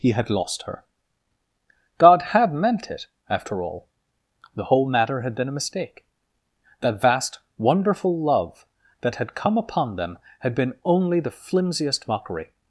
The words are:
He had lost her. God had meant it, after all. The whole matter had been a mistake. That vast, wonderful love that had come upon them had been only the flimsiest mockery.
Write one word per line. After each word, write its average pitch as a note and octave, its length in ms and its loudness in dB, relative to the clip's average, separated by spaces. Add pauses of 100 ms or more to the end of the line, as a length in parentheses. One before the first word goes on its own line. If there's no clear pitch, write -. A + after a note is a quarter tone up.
He B2 120 2
had A2+ 180 -2
lost - 320 -4
her. - 200 -12 (1160)
God F3 240 10 (100)
had A3 180 4
meant F#3+ 380 -2
it, - 160 -12 (240)
after G2+ 320 -4
all. F2 240 -8 (680)
The G#2 80 -6
whole C3+ 260 2
matter B2 320 0
had A#2+ 140 -6
been B2+ 120 -4
a C3+ 40 -8
mistake. - 540 -10 (760)
That A2+ 200 -2
vast, B2+ 380 2 (220)
wonderful F3 600 2
love B2+ 460 -2 (360)
that A#2+ 160 -2
had A2+ 180 -6
come A3 240 0
upon B2 380 -4
them F2 200 -8 (220)
had B2 160 -2
been B2+ 180 -2 (100)
only F3 360 2
the C#3 100 -4
flimsiest E3 800 -2
mockery. F#2 440 -6 (180)